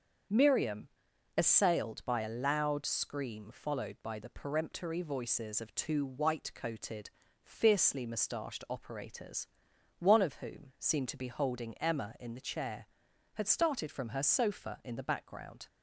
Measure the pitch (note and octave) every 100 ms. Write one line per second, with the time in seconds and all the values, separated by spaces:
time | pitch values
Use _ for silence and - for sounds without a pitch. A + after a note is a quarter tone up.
0 | _ _ _ G#3+ C#4+ B3+ B2 G#2 - _
1 | _ _ _ - E3+ - F#3+ E3 A2 A2
2 | - A#2+ A2 A#2 C#3 D3+ D3 D3 - -
3 | - C#3+ C3 G#2+ G#2 - D3+ C#3+ G#2 G#2
4 | A2+ A2 A2 - C#3+ D3+ D#3+ - E3+ E3
5 | D#3+ C3+ A#2+ - A2 G#2+ A2 - - D3+
6 | C#3 C3 D3+ D#3+ - - A#2+ A2+ - A2
7 | - _ _ _ - - A3 G#3 - C#3
8 | A#2+ A2+ - A2+ A2+ - - C3 - A2+
9 | A2 - - - - _ _ _ _ _
10 | F3 A3 E3+ - - - C#3+ _ - D3
11 | B2+ C3 B2+ - C#3 B2 A#2 - E3 D#3
12 | G#2 - A#2+ A#2+ - D#3+ C3 A2 - _
13 | _ _ _ - G#3 - E4 C4+ D3+ -
14 | A#2 B2+ C#3+ - A3+ - G#2 G#2 B2+ A#2+
15 | C3 C#3+ - G#2 G#2 - - _